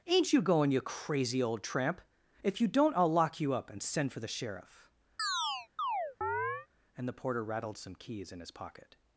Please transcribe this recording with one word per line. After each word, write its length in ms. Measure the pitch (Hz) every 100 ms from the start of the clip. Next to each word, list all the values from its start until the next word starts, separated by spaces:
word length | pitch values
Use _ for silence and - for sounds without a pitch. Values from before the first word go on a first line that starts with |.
| -
"Ain't 260 | 370 320
you 80 | 285
going, 300 | 180 165 143
you 100 | 131
crazy 600 | - - - 143 123 127
old 180 | 120 113
tramp? 400 | - 139 131 185 _ _ _ _
If 180 | 202 -
you 80 | 233
don't 300 | 262 302 180
I'll 140 | 170
lock 280 | 165 160 -
you 140 | 143
up 160 | 123 -
and 140 | 104
send 280 | - 160 139
for 80 | -
the 80 | 110
sheriff;" 640 | - 117 92 - - _ _ _ - - - - - 719 - 1077 831 622 508 - 494 539 587 622 _ _ -
and 100 | 123
the 60 |
porter 320 | - 131 120
rattled 320 | 107 110 110 98
some 180 | 101
keys 360 | 90 - 107 90
in 80 | 90
his 100 | 82
pocket. 480 | - 87 - - _ _